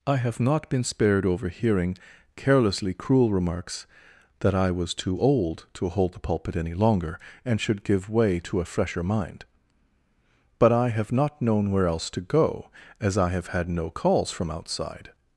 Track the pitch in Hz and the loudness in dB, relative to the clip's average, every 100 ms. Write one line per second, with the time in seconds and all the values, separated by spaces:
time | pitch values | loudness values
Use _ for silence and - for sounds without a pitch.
0 | - 139 120 - 123 151 - 131 120 - | 0 0 0 0 0 0 0 -2 -2 2
1 | 107 98 95 90 90 - 117 98 90 92 | 4 4 4 0 -4 -2 2 2 2 -4
2 | - - _ - - 135 107 95 95 92 | -12 -20 _ -4 4 4 4 0 -4 -6
3 | - 131 117 98 87 87 - - - - | 2 4 4 2 0 -4 -8 -14 -16 -20
4 | - - _ _ 101 95 92 90 85 - | -20 -20 _ _ 0 2 0 0 -4 -4
5 | 98 90 120 139 82 80 - - 92 95 | -4 0 2 2 0 -4 -12 -6 -2 0
6 | 92 - - 82 - 87 82 85 110 101 | 0 0 -4 -2 -2 -4 -4 2 2 2
7 | 80 82 - - 127 107 - 101 - 98 | -2 -8 -16 -12 -2 -2 0 -2 2 0
8 | 98 110 110 87 - 98 82 - 90 87 | 2 2 2 2 -2 -4 -2 -4 -4 -2
9 | 87 110 73 - - _ _ _ _ _ | -2 -2 -4 -12 -20 _ _ _ _ _
10 | _ _ _ _ _ _ 117 117 123 113 | _ _ _ _ _ _ 4 4 0 -2
11 | 107 123 147 - 120 107 101 98 90 82 | -2 -2 -2 -2 0 0 0 0 0 -2
12 | - - 90 147 160 - - - - _ | -6 -10 -2 0 0 -2 -14 -20 -20 _
13 | 104 98 90 90 - 90 85 87 82 - | -2 0 0 -2 -4 -4 -2 -4 -4 -2
14 | 175 165 90 - 85 82 - - 78 80 | 0 0 -2 -6 -6 -6 -10 -8 -8 -10
15 | - _ _ | -18 _ _